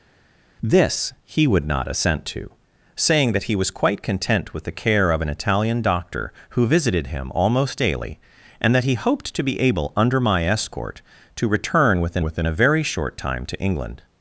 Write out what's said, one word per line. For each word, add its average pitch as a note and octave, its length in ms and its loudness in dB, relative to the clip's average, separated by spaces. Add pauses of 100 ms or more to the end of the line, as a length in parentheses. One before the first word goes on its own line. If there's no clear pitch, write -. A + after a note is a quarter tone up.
(640)
This C3+ 500 2 (120)
he D#3 220 2
would F2 200 4
not C2+ 220 -2
assent D2+ 380 -2
to, - 240 -10 (440)
saying C#3+ 380 2
that G2 120 0
he G#2+ 100 -2
was F#2 160 0
quite - 320 -2
content - 500 -2
with D#2+ 120 -8
the - 60 -6
care G2+ 400 2
of D#2+ 100 2
an D#2 80 -2
Italian G#2+ 520 0
doctor F2 520 -2 (180)
who A#2+ 160 2
visited F#2 400 2
him C2+ 260 -6
almost A#2+ 460 0
daily, D2 400 -2 (420)
and A2+ 140 2
that B2 100 2
he C3 100 2
hoped - 400 -2
to D3+ 80 -2
be C3+ 160 -2
able, F#2 380 0
under B2 240 2
my F#2+ 240 0
escort, C#2+ 560 -4 (360)
to A#2 120 0
return G#2+ 520 2
within E2+ 240 0
within D#2+ 260 -2
a E2 60 0
very C#3 300 2
short D#2 340 -4
time B1+ 300 -4
to - 140 -10
England. C2+ 420 -4 (180)